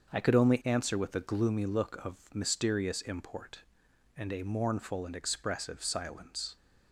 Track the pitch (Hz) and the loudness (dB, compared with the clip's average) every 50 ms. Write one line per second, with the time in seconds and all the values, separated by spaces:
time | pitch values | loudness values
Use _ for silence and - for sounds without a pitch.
0 | _ - - 110 - - 120 123 123 123 123 123 - 127 120 120 - - 113 98 | _ -4 -6 2 4 6 8 8 8 8 6 4 2 2 2 2 2 0 0 0
1 | 95 - - 95 87 - 104 101 113 113 107 107 101 98 101 110 104 - - - | 0 0 -2 -4 -2 -2 0 2 2 2 2 2 0 0 2 0 0 0 -4 -10
2 | - 92 90 - - - - 104 95 - - - - 110 107 104 98 92 87 - | -10 -10 -10 -10 -20 -8 -6 -4 -2 -2 0 0 2 2 2 2 0 0 -2 -4
3 | - - 95 90 - - - - - - - - - _ _ _ _ _ _ _ | -6 -6 -8 -8 -8 -8 -12 -12 -12 -12 -18 -20 -20 _ _ _ _ _ _ _
4 | _ _ _ - 110 98 98 90 95 101 107 110 113 117 110 101 - - 104 92 | _ _ _ -8 -6 -6 -4 -4 -4 -4 -2 0 0 0 0 -2 -4 -4 -6 -6
5 | 90 90 87 87 - - - - - 107 90 - - - 87 - - - - 90 | -4 -6 -10 -8 -4 -6 -6 -2 -2 -4 -4 -4 -6 -10 -10 -8 -6 -4 -4 -4
6 | 87 82 71 - 92 - - - - - - _ _ _ _ - _ _ | -6 -6 -12 -14 -16 -12 -10 -10 -8 -8 -12 _ _ _ _ -20 _ _